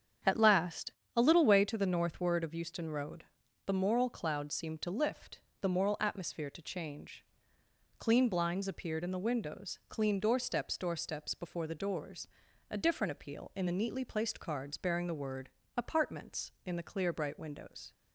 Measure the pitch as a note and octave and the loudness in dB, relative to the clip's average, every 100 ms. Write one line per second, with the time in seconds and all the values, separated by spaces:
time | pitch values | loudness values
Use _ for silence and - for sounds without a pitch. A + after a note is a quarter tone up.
0 | _ _ - F#3+ G#3+ F#3 E3+ - - _ | _ _ 0 6 6 6 2 -6 -12 _
1 | _ - B3 E4+ C4+ G3 G3+ G#3 F#3+ F3 | _ 4 6 8 8 6 6 0 2 2
2 | E3+ - F3 E3+ D#3+ E3 E3 - D#3+ D3 | 0 0 0 2 0 -4 -6 -6 -4 -4
3 | C#3+ D#3 - _ _ _ - F#3+ F#3+ A#3+ | -4 -8 -16 _ _ _ -2 2 4 2
4 | B3 - E3 D3 D3 - D#3+ D#3+ F3+ G#3 | 0 0 -2 0 -2 -4 -4 -4 -4 0
5 | D4 - - - _ _ F#3+ F3+ G3 G#3 | 0 -2 -16 -20 _ _ 0 2 2 2
6 | G#3+ - E3+ - C#3+ - - F#3 D#3+ D3 | -2 -2 -8 -6 -8 -8 -8 -6 -6 -8
7 | D#3+ - _ _ _ _ _ _ _ _ | -12 -18 _ _ _ _ _ _ _ _
8 | - A#3 B3+ F3+ E3+ F3+ G3 F3+ E3+ D#3+ | 4 6 6 4 2 0 -2 -4 -2 -2
9 | F3 F#3 G#3 B3 A3 - G#3 - _ - | -2 -2 0 0 -2 -8 -10 -12 _ 0
10 | G#3+ G3+ G#3+ B3 - D#3 - - F3 E3 | 2 4 2 2 0 -2 -2 -4 -2 -2
11 | - D3+ - - E3+ F3 D#3+ D#3+ G3 F3+ | -4 -6 -6 -8 -6 -4 -4 -2 -2 -2
12 | - F3 - _ _ _ _ G3+ D#4+ E4 | -6 -12 -14 _ _ _ _ 0 0 0
13 | F3+ - - C#3+ - G3 F3+ F3 A3+ C4 | -4 -4 -8 -10 -8 -4 -2 0 -2 -4
14 | B3+ G#3+ A3+ - - C#3+ C#3+ D3 F#3 F3 | -4 -2 -4 -4 -6 -6 -6 -4 -2 0
15 | F3 D#3 C3+ C3 C3 _ _ - - D#4+ | -2 -4 -4 -6 -10 _ _ -6 0 0
16 | D4+ D#3 G3 - - _ - F3 E3 G3 | 0 -2 -8 -10 -10 _ -6 -6 -4 -2
17 | F#3 D#3+ D3 - D#3+ D3 - - - _ | -2 0 -4 -4 -8 -10 -12 -16 -18 _
18 | _ | _